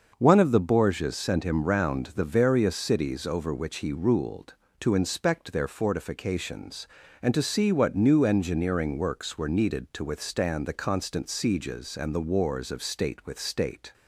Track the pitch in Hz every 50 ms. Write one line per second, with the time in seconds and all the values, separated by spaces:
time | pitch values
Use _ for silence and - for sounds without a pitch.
0 | _ _ _ _ 120 - 185 208 190 143 117 104 90 82 117 113 110 101 87 -
1 | 82 67 60 - - - 98 82 71 85 80 80 73 85 101 101 92 76 67 67
2 | 64 - - 101 87 73 76 113 120 131 131 127 110 95 - - - - 120 80
3 | 76 69 65 71 - 85 78 87 76 82 73 64 80 78 - - - 78 71 78
4 | 85 120 120 90 65 57 50 - - - - _ _ _ _ _ - 123 101 95
5 | 90 - - - - 170 165 - _ - - 82 71 - - - 110 104 95 78
6 | - - 80 - - 104 92 87 - - - 50 50 50 - - - _ - -
7 | - - - _ - 123 120 156 139 - - 214 208 208 190 143 120 - - 95
8 | 107 135 151 151 135 107 104 101 87 85 90 80 87 92 92 87 80 76 69 69
9 | 90 85 67 _ - - - - 78 73 82 98 113 98 76 65 64 - - -
10 | 80 71 76 - - - - - 95 87 80 76 71 76 78 - - 107 98 95
11 | - - - 87 - - - - - 120 98 78 69 65 60 60 65 - - -
12 | 73 78 76 85 80 80 92 98 92 76 67 65 64 - 71 64 - - - -
13 | - 71 57 - _ - - - - - - - 87 67 - _ - - _ _
14 | _